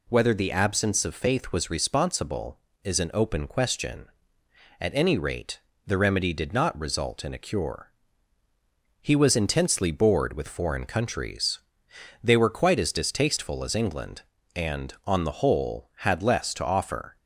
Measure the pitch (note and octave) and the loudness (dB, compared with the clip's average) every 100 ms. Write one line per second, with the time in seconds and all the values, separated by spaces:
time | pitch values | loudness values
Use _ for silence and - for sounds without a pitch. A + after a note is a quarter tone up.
0 | - A#2+ A#2 G2+ F#2+ F#2 G#2 - G#2+ F#2+ | 2 4 4 2 0 2 2 2 0 0
1 | E2 - B2+ C3 - F2+ - E2 - C#3 | -2 0 0 0 -2 -4 -2 -4 0 0
2 | F3+ - - B1 A1+ - _ _ G2 F#2 | 0 -2 -4 -6 -8 -14 _ _ -4 -2
3 | E2 G#2 A2 D#2 D2 - B2+ - C2 - | 0 0 0 0 -2 -2 -2 -2 -6 -8
4 | - _ _ _ _ _ - _ F2 A2 | -18 _ _ _ _ _ -20 _ -4 0
5 | F#3 A#2+ C#2+ B1 - - _ _ - F#2+ | 2 2 0 -6 -10 -16 _ _ -2 2
6 | G2+ G2 F2+ D#2 D2 A2+ D#3+ - D2+ - | 4 4 0 -2 -2 0 -2 -2 -6 -4
7 | C2+ - D2 B1+ - G#2 D2 A1+ - _ | -4 -6 -8 -10 -4 -2 -2 -6 -16 _
8 | _ _ _ _ _ _ _ _ _ _ | _ _ _ _ _ _ _ _ _ _
9 | - D3 C#3+ B2 G2+ D#3+ F3+ - F2+ D2+ | 2 6 6 4 2 2 2 2 0 4
10 | A2 F2 B1+ C2+ C#2+ - F2 C2+ B1+ A2+ | 4 4 0 -6 -8 -4 -2 -2 -2 -4
11 | A2+ - A#1 G1+ - - _ _ _ - | -2 -4 -8 -4 -4 -4 _ _ _ -20
12 | - - A2+ A#2 A2+ - F3 D3+ E2+ - | -20 -4 4 6 6 4 2 2 0 -2
13 | - - D3 - - C2+ - A2 A2+ D2 | -4 0 0 0 -4 -6 -4 -2 -2 -4
14 | G1+ G1+ _ _ _ - E2 C#2 C2+ - | -10 -12 _ _ _ -6 -4 -4 -8 -10
15 | - F#2+ D#2 - C#3 E2 B1 A1+ _ - | -2 0 0 0 2 2 0 -6 _ -4
16 | G#2 E2+ G#2+ G#2 - - C2+ F#2+ - C2+ | -2 0 2 0 -2 -6 0 0 -2 -8
17 | - _ | -10 _